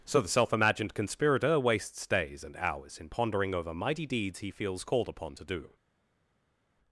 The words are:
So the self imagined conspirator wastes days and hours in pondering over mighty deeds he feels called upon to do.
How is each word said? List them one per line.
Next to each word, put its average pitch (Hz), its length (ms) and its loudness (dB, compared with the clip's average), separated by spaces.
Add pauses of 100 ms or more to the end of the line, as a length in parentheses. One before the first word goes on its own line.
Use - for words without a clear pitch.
So - 140 4
the 117 80 0
self 120 240 4
imagined 107 420 4
conspirator 143 640 2
wastes 117 480 0
days 73 360 0
and 71 140 -12
hours 73 400 -4
in 80 120 -12
pondering 98 460 0
over 82 200 -2
mighty 143 320 -2
deeds 107 340 -2
he 101 100 -6
feels 92 340 -4
called 117 260 0
upon 78 260 -10
to - 80 -16
do. 85 260 -6 (1200)